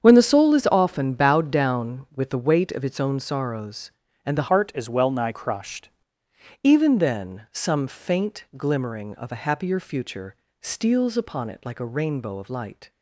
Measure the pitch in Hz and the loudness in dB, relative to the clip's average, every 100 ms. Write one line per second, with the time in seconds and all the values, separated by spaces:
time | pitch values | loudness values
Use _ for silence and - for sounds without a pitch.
0 | 226 240 240 285 302 294 - 190 185 - | 10 8 8 4 6 4 2 2 2 0
1 | 135 123 139 156 156 143 135 123 117 127 | -4 2 4 4 0 0 0 -2 -4 -10
2 | - - 131 131 127 165 180 - 135 - | -12 -6 -4 -2 2 2 0 -4 -6 -4
3 | 139 135 - 139 127 113 107 104 - _ | -4 -4 -4 -6 -6 -6 -10 -14 -18 _
4 | _ _ - 147 139 190 202 143 117 123 | _ _ -4 -4 2 2 2 -6 -4 0
5 | 131 131 117 110 - 101 - - - _ | 0 0 -4 -4 -6 -6 -10 -16 -18 _
6 | _ _ _ _ - - 277 294 311 240 | _ _ _ _ -20 0 4 6 4 4
7 | 156 110 92 95 - - - 151 135 - | 2 0 -6 -12 -14 -8 -2 -2 -2 -8
8 | - 180 208 - - 135 143 143 123 113 | -4 -2 -2 -8 -20 -6 -2 -2 -2 -8
9 | 104 - 120 117 143 151 185 185 - 139 | -12 -12 -12 -6 -4 -4 -4 -6 -4 -6
10 | 120 98 95 _ _ _ - - 226 247 | -6 -10 -14 _ _ _ -12 -2 0 2
11 | 247 226 226 143 117 - 123 120 120 131 | 0 -2 -4 -6 -6 -8 -12 -8 -6 -4
12 | 156 143 113 98 98 127 107 - - _ | -4 -4 -6 -10 -8 -8 -8 -12 -20 _